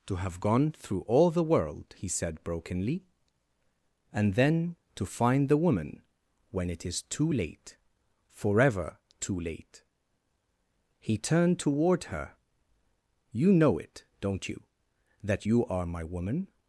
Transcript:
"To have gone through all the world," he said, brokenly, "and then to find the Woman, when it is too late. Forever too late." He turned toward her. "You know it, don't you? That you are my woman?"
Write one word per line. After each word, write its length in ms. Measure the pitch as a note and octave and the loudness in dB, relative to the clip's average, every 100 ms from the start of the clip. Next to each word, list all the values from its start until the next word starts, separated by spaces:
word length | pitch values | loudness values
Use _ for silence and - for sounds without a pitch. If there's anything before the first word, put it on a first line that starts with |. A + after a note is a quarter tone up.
| - | -6
"To 80 | |
have 240 | F#2 F#2+ F2+ | -6 -6 -4
gone 320 | G#2 A#2+ D3+ | 0 2 2
through 300 | - - F#2+ | -2 -6 -6
all 300 | - B2 F3 | 2 4 4
the 120 | D#3+ | 2
world," 500 | D#3+ D3 D#2 E2+ - | 2 2 0 -8 -16
he 120 | - F#2 | -12 -8
said, 360 | - F2 D#2 | -4 -4 -6
brokenly, 600 | - E2+ - F2+ G2+ F3 _ _ _ _ _ _ _ _ _ _ _ | -6 -6 -4 -4 -2 -4 _ _ _ _ _ _ _ _ _ _ _
"and 220 | - G#2 | 0 2
then 420 | G2 C#3 E3 E3+ E3+ _ | 4 4 2 0 -6 _
to 100 | - | -8
find 420 | G2 - A#2+ C3+ C#3 | -8 0 2 4 4
the 140 | D3 | 4
Woman, 400 | F3 G2+ D2 - _ _ _ _ _ | 4 0 -2 -12 _ _ _ _ _
when 220 | F#2 F2 | -4 -4
it 160 | E2+ F2+ | -4 -6
is 160 | - | -8
too 280 | - - D#3+ | -8 -2 0
late. 460 | C#3 D#2+ - - - _ _ _ _ _ | 0 -4 -8 -20 -20 _ _ _ _ _
Forever 680 | - G#2 G2+ C#3 G2 D#2+ - _ _ | -6 0 4 4 2 -6 -10 _ _
too 180 | - F2+ | -6 -4
late." 460 | E2+ D#2 - - _ _ _ _ _ _ _ _ _ _ _ _ | -6 -8 -16 -20 _ _ _ _ _ _ _ _ _ _ _ _
He 180 | - G#2+ | -4 -4
turned 420 | - D#3+ F3 F3 | 0 2 2 2
toward 480 | D3 C#3+ E3+ F3+ - | 0 2 2 0 -2
her. 300 | D#2+ C2+ _ _ _ _ _ _ _ _ _ _ | -10 -10 _ _ _ _ _ _ _ _ _ _
"You 200 | A2 F3+ | 0 4
know 280 | F3+ D#3 E2+ | 6 6 2
it, 260 | - - _ _ | -6 -20 _ _
don't 280 | G2 F#2+ - | -4 -4 -8
you? 200 | - _ _ _ _ _ _ | -12 _ _ _ _ _ _
That 240 | G2 F#2+ | -4 -2
you 200 | G#2 A#2 - | 2 2 2
are 180 | F#2 | -2
my 180 | F2 E2+ | -4 -6
woman?" 460 | E2 F2 F#2 D3+ G3 _ | -6 -6 -4 -4 -6 _